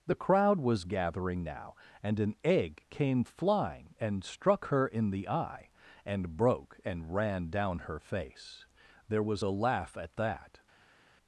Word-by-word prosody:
The 180 - +3
crowd 200 +1 +6
was 115 - +1
gathering 90 -1 -2
now, 75 -3 -10 0.3
and 105 +1 -1
an 105 0 +1
egg 120 - +2
came 135 -4 +2
flying 200 - 0
and 105 -5 -2
struck 195 - +2
her 135 -3 +4
in 110 -4 0
the 95 -1 -4
eye, - - -3 0.4
and 95 -5 -4
broke - - +2
and 85 -1 -6
ran 95 -4 0
down 95 -1 -1
her - - -8
face. - - -8 0.4
There 110 -1 +2
was 105 -1 -1
a 100 - +1
laugh 105 +6 0
at - - -9
that. - - -4
105 Hz, 155 wpm, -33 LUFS, 90-130 Hz, 0.4 s, crowd